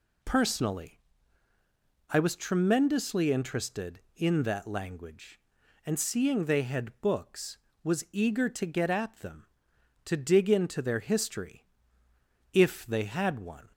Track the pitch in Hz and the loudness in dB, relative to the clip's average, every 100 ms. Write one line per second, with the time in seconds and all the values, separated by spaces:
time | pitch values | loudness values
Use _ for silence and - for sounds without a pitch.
0 | _ _ - 262 233 - 117 92 82 _ | _ _ 0 2 2 0 -2 -2 -12 _
1 | _ _ _ _ _ _ _ _ _ _ | _ _ _ _ _ _ _ _ _ _
2 | _ 156 165 - - 185 185 240 285 294 | _ 2 2 -4 -2 2 4 4 4 2
3 | - 196 156 131 131 120 - - 87 87 | 0 0 2 2 0 -4 -4 -8 -10 -12
4 | _ - 165 170 113 101 110 104 92 87 | _ -2 2 2 2 -2 -4 -6 -6 -10
5 | 82 78 - - _ _ _ _ - 156 | -14 -16 -20 -20 _ _ _ _ -4 -2
6 | - 240 277 254 156 147 127 135 120 _ | -2 0 0 0 2 0 0 -4 -6 _
7 | 208 135 - - - - _ _ 156 160 | -2 -2 -4 -14 -14 -14 _ _ -2 -2
8 | - 196 226 220 247 - 180 175 170 185 | -2 0 0 2 -2 -2 -4 -2 0 0
9 | 220 - - 78 _ _ _ _ _ _ | -4 -10 -14 -14 _ _ _ _ _ _
10 | - 160 131 185 190 202 180 - 127 117 | -6 -6 4 4 6 2 2 -2 -2 -2
11 | - 214 - - 90 - _ _ _ _ | 0 -2 -2 -6 -10 -14 _ _ _ _
12 | _ _ _ _ _ 190 175 - - 113 | _ _ _ _ _ 4 6 2 -4 -2
13 | 101 135 196 131 87 71 - | -2 -2 -2 -2 -10 -14 -18